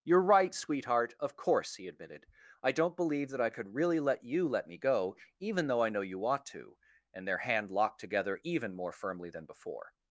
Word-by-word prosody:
"You're 180 +1 +7
right, 190 -1 +7
sweetheart, 120 -4 0
of - - -4
course," - - +1
he - - -12
admitted. - - -15 0.4
"I 130 - +4
don't 165 +5 +1
believe 145 -5 0
that 135 -2 -3
I 115 - +3
could 100 0 -10
really 165 +2 +3
let 140 - +1
you 330 +8 0
let - - -1
me 85 - -14
go, 95 -7 +1 0.2
even 190 -5 -1
though 120 -3 +3
I 110 - +3
know 105 -2 -2
you 95 -1 -6
ought 140 0 +1
to," - - -14 0.4
and 95 0 -11
their - - +1
hand 105 -2 0
locked 105 +3 +1
together 100 -1 -2
even 160 - -2
more 90 -1 -6
firmly 90 -2 -7
than 80 - -12
before. - - -12
130 Hz, 215 wpm, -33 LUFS, -, 0.4 s, You're